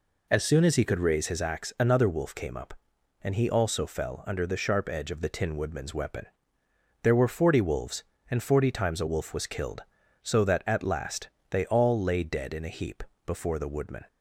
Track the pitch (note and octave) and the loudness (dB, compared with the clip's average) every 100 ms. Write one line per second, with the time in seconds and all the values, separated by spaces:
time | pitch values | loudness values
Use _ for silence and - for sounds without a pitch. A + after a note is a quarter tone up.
0 | _ _ _ A2 - D3+ E3+ C3+ G#2+ F#2 | _ _ _ 2 4 6 6 4 2 2
1 | E2+ D#2 - E2+ E2 D#2+ - - A#2+ B2 | 4 2 0 -4 -4 -4 -10 0 4 6
2 | A2 D#2+ C2 - D2 B1 B1+ - _ _ | 4 2 -6 -6 -8 -8 -12 -16 _ _
3 | _ _ G2+ G2 A#2 A2+ A2+ - D2 - | _ _ -4 0 2 4 2 0 -4 -4
4 | C2 C2 - F#2+ F2 F#2 - G2+ - D#2+ | -6 -6 -6 -4 -2 -2 0 0 0 -6
5 | D2 D#2 - - E2+ D2+ D2+ C#2+ C2+ D2+ | -6 -6 -6 -4 -4 -4 -6 -6 -8 -6
6 | C2+ A#1+ - _ _ _ _ _ _ _ | -6 -8 -14 _ _ _ _ _ _ _
7 | A#2 A#2+ B2 - E3+ C#3 F2+ C#2+ A#1+ - | 4 4 4 4 4 4 2 0 -2 -10
8 | _ _ _ A#2+ - C#3 C3+ - F#2 E2+ | _ _ _ -4 2 4 4 0 -2 -2
9 | D#2+ D#2+ - D#2 - - C2 G1+ - _ | -2 -2 -4 -8 -6 -6 -6 -8 -18 _
10 | _ _ - A2+ G2 F2+ - A2 - D#2+ | _ _ 0 2 4 2 2 -2 0 -4
11 | - - - _ _ F#2+ - A#2 A#2+ A#2 | -4 -10 -12 _ _ -2 2 2 4 2
12 | F#2 F2+ D#2+ D#2 C2+ D#2 E2 - - - | 0 0 -2 -4 -6 -8 -8 -8 -8 -8
13 | - _ - E2+ F2 D#2+ D2 D2 - A#1+ | -14 _ -8 -6 -4 -4 -4 -6 -8 -12
14 | - _ | -16 _